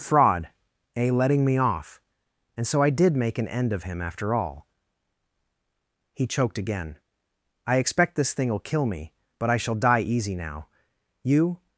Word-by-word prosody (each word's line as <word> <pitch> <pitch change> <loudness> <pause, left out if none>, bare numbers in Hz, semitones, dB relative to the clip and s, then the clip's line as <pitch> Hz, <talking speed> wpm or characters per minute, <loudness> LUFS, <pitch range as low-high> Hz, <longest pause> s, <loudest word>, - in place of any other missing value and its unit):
"Fraud.... 85 -3 +4 0.5
a 120 +1 +1
Letting 135 +3 +3
me 130 -1 +3
off.... 110 - -1 0.6
And 115 0 -3
so 145 +4 +2
I 145 - +5
did 170 +3 +4
make 115 -4 -1
an 115 -2 -2
end 120 0 -2
of 95 -4 -4
him 90 -1 -8
after 95 +6 -4
all...." 80 -11 -3 1.5
He 130 - -1
choked 125 -1 -1
again.... 95 -7 -6 0.7
"I 125 +1 +3
expect 175 +7 +2
this 145 -3 +1
thing'll 120 -7 -1
kill 150 +4 -2
me, 80 -8 -6 0.2
but 115 - -2
I 120 - +4
shall 115 +1 -2
die 120 +1 +4
easy 110 -3 -2
now. 80 -3 -9 0.6
You 165 +6 +2
120 Hz, 165 wpm, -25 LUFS, 100-130 Hz, 1.5 s, I